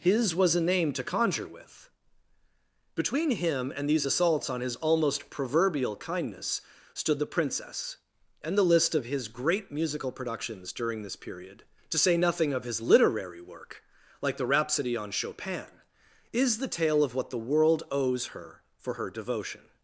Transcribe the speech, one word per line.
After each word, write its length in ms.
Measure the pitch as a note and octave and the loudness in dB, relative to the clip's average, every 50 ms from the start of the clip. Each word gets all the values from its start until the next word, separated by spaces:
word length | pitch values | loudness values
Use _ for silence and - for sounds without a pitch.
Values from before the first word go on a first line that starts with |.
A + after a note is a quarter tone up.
His 320 | - F3 G#3 A3+ A#3+ F3+ D#3+ | 4 4 4 4 2 0 2
was 220 | F3+ F#3 E3+ E3+ | 4 4 4 4
a 60 | F3 | 2
name 320 | E3 E3+ F#3 F#3 E3+ D3+ C3 | 2 2 2 2 2 0 0
to 100 | - B2 | -2 -4
conjure 440 | - F3 G#3 A#3 G#3 D#3 A2 G2+ | -2 0 2 2 2 0 -2 -6
with. 440 | D#2+ E2 E2 - - - - - _ _ _ _ _ _ _ _ _ _ _ _ _ _ _ _ _ _ _ _ _ _ | -8 -12 -16 -18 -20 -20 -20 -20 _ _ _ _ _ _ _ _ _ _ _ _ _ _ _ _ _ _ _ _ _ _
Between 340 | - D#3 - A#3 D4 E4+ D#4 | -4 -4 -2 -2 0 0 0
him 420 | A#3 D3+ E3+ E3+ C#3+ C3 B2+ C3+ | 0 0 0 0 0 0 -2 -4
and 160 | - C#3+ C#3+ | -4 -4 0
these 200 | C#3+ D3+ D#3 C#3+ | 2 2 2 2
assaults 440 | C#3 - - F3 E3+ D#3+ D3 - - | 0 0 2 2 2 2 0 -2 -4
on 120 | B2+ A#2+ | -4 -4
his 160 | B2 B2+ A2+ | -4 -4 -4
almost 520 | - E3 D#3 E3 D#3+ D#3 C#3+ C3+ - - - | -2 2 2 2 4 4 0 0 -2 -8 -10
proverbial 680 | - - C#3 A#2+ B2+ D#3+ F#3+ G3 D#3+ C#3+ B2+ A2 G#2 | -6 -6 -4 2 2 4 4 4 2 0 -2 -2 -4
kindness 640 | - - - F3 F#3 D#3 A#2 F#2+ F2+ F#2 - - - - - - - - - _ | -6 -6 -4 -4 -2 -2 -4 -6 -8 -6 -6 -6 -6 -8 -14 -20 -20 -20 -14 _
stood 260 | - - - D3 C3+ | -4 0 0 0 0
the 60 | D3 | 0
Princess, 720 | - - F3 D#3+ C3 - - G#2+ - - - - - - _ _ _ _ _ _ _ _ _ | -2 0 0 0 0 -2 -6 -8 -8 -8 -8 -8 -8 -10 _ _ _ _ _ _ _ _ _
and 160 | - D#3 F#3+ | -6 0 2
the 60 | G#3 G3 | 4 6
list 320 | E3+ E3+ E3 D#3+ - - | 6 6 6 4 4 2
of 80 | D3+ A#2 | 0 0
his 240 | A#2+ C#3+ C#3 A#2 | 0 -4 -4 -4
great 460 | A2 A2+ A#2+ B2+ D#3 F#3 A3 G#3 - C#3+ | -6 -8 -2 0 0 0 0 -2 -6 -4
musical 400 | D3 E3 D#3 C#3 C#3+ C3+ C3 B2 | -2 -2 -2 -2 -4 -4 -6 -6
productions 580 | - B2+ A#2+ A2+ A2+ - - A2 F#2+ F2+ - | -4 -6 -6 -6 -6 -6 -8 -8 -10 -10 -12
during 300 | - - A#2+ A#2 A2+ A2 | -6 -4 -4 -2 -2 -4
this 160 | G#2 G2 - | -6 -8 -10
period, 460 | - - A2+ F#2+ F2+ F2+ F#2+ G2+ - - _ _ _ - _ | -10 -10 -10 -10 -10 -12 -14 -18 -20 -20 _ _ _ -12 _
to 80 | - | 0
say 180 | D#3 - F#3+ F3 | 2 4 4 4
nothing 380 | E3+ F3 F3 E3+ - E3 D3 C#3 | 4 4 2 2 2 0 0 0
of 100 | B2+ A2 | -2 -2
his 160 | B2 A2 A2 | -4 -6 -4
literary 600 | A2+ C3 F#3+ B3+ B3 E3 A2+ G#2+ F#2+ F2+ F2 F2 | 6 6 8 8 8 6 2 0 -6 -8 -12 -14
work, 420 | F2 F2 E2+ E2 D#2+ _ - - _ _ _ _ _ _ - _ | -16 -16 -16 -18 -16 _ -18 -18 _ _ _ _ _ _ -12 _
like 160 | - C#3 C3 | -4 -4 -2
the 80 | - C3 | -2 0
rhapsody 500 | A#2+ C#3 D3 D3+ D3+ - - C3+ B2 A#2 | 2 2 2 2 2 0 0 0 0 -2
on 160 | A2 G#2 G2+ | -2 -4 -4
Chopin, 540 | G2 - - G2+ F#2 - - F#3+ F#3 C#3+ G2 - - - _ _ _ _ _ _ _ _ _ _ | -4 -4 -4 -6 -8 -8 -8 -6 -6 -8 -8 -12 -18 -20 _ _ _ _ _ _ _ _ _ _
is 280 | - A#3 C4+ B3+ G#3+ G#3+ | 0 2 2 2 2 0
the 100 | C4 F#3+ | -2 -4
tale 340 | - - E3 D#3 D3+ D3+ D3+ | -2 0 0 2 4 4 2
of 100 | C3 A#2+ | 2 0
what 160 | C3 B2 - | -4 -4 -2
the 80 | B2+ | -4
world 460 | A#2 A2+ A#2+ D3 D#3 D#3 D#3+ E3 D3 - - | -6 -2 0 4 4 6 6 4 2 0 -4
owes 360 | C#3 C#3 C3+ B2+ B2+ B2 - | -2 0 2 2 0 0 -2
her 340 | - - F#2 E2+ D#2 - - _ _ _ | -6 -8 -12 -14 -14 -18 -20 _ _ _
for 160 | _ - B2+ A#2+ | _ -6 -6 -4
her 160 | A#2+ A2 F#2+ | -2 -4 -4
devotion. 600 | F#2 A2+ G2+ A2 A#2+ A2 G2 - - - - _ _ _ | -4 -6 -4 -2 -2 -2 -4 -6 -10 -12 -16 _ _ _